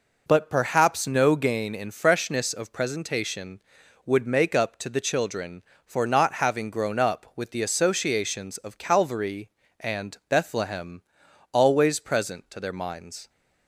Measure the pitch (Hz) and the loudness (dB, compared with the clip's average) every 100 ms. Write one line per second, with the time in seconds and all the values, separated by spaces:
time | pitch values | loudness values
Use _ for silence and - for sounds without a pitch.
0 | _ _ - 156 151 143 123 160 165 - | _ _ 4 4 4 -2 2 4 4 2
1 | - 131 139 151 131 113 107 104 104 - | -2 4 4 4 2 0 -4 -8 -12 0
2 | 160 175 - 131 - 110 110 - 127 147 | 2 2 0 -4 -4 -6 -10 -6 -4 -4
3 | 160 131 107 - 92 95 _ _ _ _ | -6 -4 -4 -8 -10 -14 _ _ _ _
4 | - 131 117 131 170 131 113 _ 127 127 | 0 2 2 2 2 2 0 _ -8 -4
5 | - 143 110 98 87 90 _ _ _ 127 | -2 -2 -2 -4 -10 -12 _ _ _ -2
6 | 117 131 160 - 131 117 110 110 107 107 | 2 4 2 2 -2 -2 -6 -4 -4 0
7 | 123 - - - 120 120 107 - 175 190 | 0 0 -10 -12 -8 -4 -2 2 0 0
8 | 156 113 98 - 95 - 104 - - 180 | 0 -2 -2 -6 -10 -12 -14 -14 0 2
9 | 160 117 101 98 104 _ _ _ 113 104 | 2 -2 -4 -6 -12 _ _ _ -6 -6
10 | 101 - _ 139 - 117 98 98 87 87 | -8 -14 _ 0 0 -4 -4 -6 -10 -14
11 | _ _ _ _ _ 123 135 139 151 147 | _ _ _ _ _ 4 6 6 2 2
12 | - 123 98 87 _ - 95 92 87 85 | -2 -2 -2 -10 _ -10 -8 -6 -8 -10
13 | 87 - - _ _ _ | -14 -18 -20 _ _ _